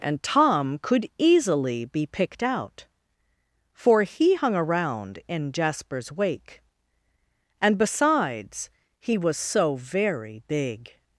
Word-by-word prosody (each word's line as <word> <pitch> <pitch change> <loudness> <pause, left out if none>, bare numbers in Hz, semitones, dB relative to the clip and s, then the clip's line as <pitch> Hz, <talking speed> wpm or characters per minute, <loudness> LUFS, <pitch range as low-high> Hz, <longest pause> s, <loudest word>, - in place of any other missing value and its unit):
And 145 0 -4
Tom 150 - +3
could 250 -3 0
easily 145 - +3
be 150 +5 -4
picked 180 +7 -4
out, 250 +2 -4 0.8
for 225 -3 +5
he 320 - +3
hung 270 - 0
around 160 - -2
in 155 -5 -5
Jasper's 140 -5 -4
wake, 180 -3 -5 1.0
and 205 0 +4
besides, 290 +8 0 0.3
he 230 -3 -2
was 165 -5 -1
so 150 -4 +1
very 125 - -3
big. 125 -7 -5
165 Hz, 115 wpm, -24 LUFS, 140-220 Hz, 1.0 s, for